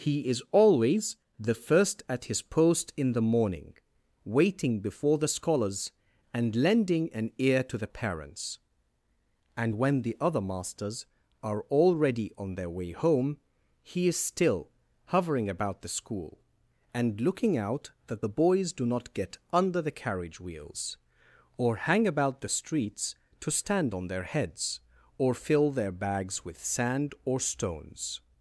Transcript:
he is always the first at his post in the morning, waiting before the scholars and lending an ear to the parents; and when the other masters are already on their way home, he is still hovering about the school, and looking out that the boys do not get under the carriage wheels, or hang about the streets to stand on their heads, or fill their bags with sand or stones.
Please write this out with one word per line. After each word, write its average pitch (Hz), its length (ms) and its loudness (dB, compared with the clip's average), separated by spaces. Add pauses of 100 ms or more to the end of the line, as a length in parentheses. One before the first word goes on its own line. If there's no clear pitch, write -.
he 147 200 0
is 123 200 -2 (100)
always 190 640 6 (240)
the 110 140 0
first 180 560 2
at 123 160 -4
his - 160 -4
post - 560 2
in 131 160 2
the 117 80 2
morning, 110 560 2 (480)
waiting 131 540 2
before 147 400 0
the 151 80 2
scholars 113 640 -2 (420)
and 117 220 0
lending 175 580 4
an 110 240 -2
ear 131 240 4
to 131 160 -6
the 104 120 -4
parents; 80 680 -8 (1000)
and 117 200 -2
when 131 300 0
the 110 140 -2
other 151 220 0
masters 95 680 -6 (380)
are 107 200 -4
already 143 760 4
on 95 180 -6
their 90 140 -4
way 87 240 -8
home, 147 460 2 (440)
he 180 240 0
is 165 80 2
still - 560 0 (360)
hovering 151 420 0
about 95 320 -4
the 104 80 -12
school, - 500 -8 (540)
and 117 260 0
looking 175 380 2
out 110 340 -4 (160)
that 113 160 -6
the 104 160 -4
boys 180 360 2
do 127 120 -2
not 120 300 -2
get - 240 -4 (120)
under 180 300 2
the 151 160 -6
carriage 90 420 -6
wheels, 80 600 -12 (580)
or 117 300 0
hang 208 200 4
about 143 340 0
the 101 80 -8
streets - 680 -4 (260)
to - 80 -4
stand 156 460 -2
on 92 140 -6
their 92 160 -6
heads, - 540 -6 (380)
or 131 160 2
fill 147 380 2
their 110 200 -2
bags 98 540 -4
with 85 180 -14
sand 131 520 -2 (100)
or 131 140 0
stones. - 800 -8 (200)